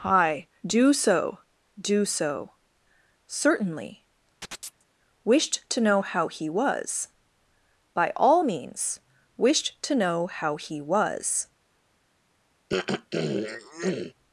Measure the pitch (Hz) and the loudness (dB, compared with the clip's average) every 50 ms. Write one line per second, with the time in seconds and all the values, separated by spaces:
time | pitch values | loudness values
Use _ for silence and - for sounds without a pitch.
0 | - 185 190 185 170 160 156 - - _ _ _ - 175 208 226 254 277 285 - | 2 4 4 4 4 4 0 -4 -10 _ _ _ -6 0 4 6 6 6 4 4
1 | - 220 185 160 - - - - _ _ _ _ _ _ _ 208 180 - 202 208 | 4 4 4 4 2 -2 -6 -10 _ _ _ _ _ _ _ -10 -2 0 2 2
2 | 202 196 - - 165 147 143 92 - - _ _ _ _ _ _ _ _ _ _ | 2 0 -2 -2 -2 -4 -4 -6 -10 -12 _ _ _ _ _ _ _ _ _ _
3 | _ _ _ _ _ _ - - - 285 330 - 214 180 160 139 107 65 - _ | _ _ _ _ _ _ -10 2 2 2 4 4 0 -4 -4 -8 -10 -12 -14 _
4 | _ _ _ _ _ _ _ _ - - - - - - _ _ _ _ _ _ | _ _ _ _ _ _ _ _ -16 -16 -14 -14 -14 -18 _ _ _ _ _ _
5 | _ _ _ _ _ 202 247 311 302 - - - _ _ - 254 226 214 202 196 | _ _ _ _ _ 4 4 4 4 0 -6 -8 _ _ -2 2 4 4 4 2
6 | 196 - - 185 165 - - - 165 151 160 202 269 262 - - - - - - | 2 0 -2 -2 -2 -2 -4 -6 -6 -2 -2 0 0 0 -2 -2 -6 -6 -6 -8
7 | - - _ _ _ _ _ _ _ _ _ _ _ _ _ _ _ _ _ 175 | -8 -10 _ _ _ _ _ _ _ _ _ _ _ _ _ _ _ _ _ 0
8 | 170 - - - - 247 311 349 359 254 180 139 - - - - - - - - | 0 0 0 2 4 6 6 6 4 0 -2 -4 -6 -10 -8 -8 -6 -6 -6 -10
9 | _ _ _ _ _ _ _ - 196 247 311 - - - - _ - - 302 247 | _ _ _ _ _ _ _ 2 2 4 4 2 -2 -4 -8 _ -6 -2 0 0
10 | 196 175 170 170 170 185 - - 165 156 151 147 - - 165 147 143 147 180 214 | 2 0 0 -2 -4 -4 -6 -4 -4 -4 -4 -4 -8 -10 -10 -10 -4 0 0 0
11 | 190 95 65 - - - - - - _ _ _ _ _ _ _ _ _ _ _ | 0 0 -2 -6 -4 -4 -4 -4 -6 _ _ _ _ _ _ _ _ _ _ _
12 | _ _ _ _ _ _ _ _ _ _ _ _ _ _ 190 190 - - 190 - | _ _ _ _ _ _ _ _ _ _ _ _ _ _ -4 -4 -2 -4 -6 -6
13 | _ _ - 170 160 151 202 202 214 - - - - - 156 165 170 185 160 - | _ _ -4 -2 -2 -2 -2 -4 -4 -6 -8 -14 -16 -18 -14 -4 -4 -4 -2 -4
14 | - - - _ _ _ | -8 -10 -14 _ _ _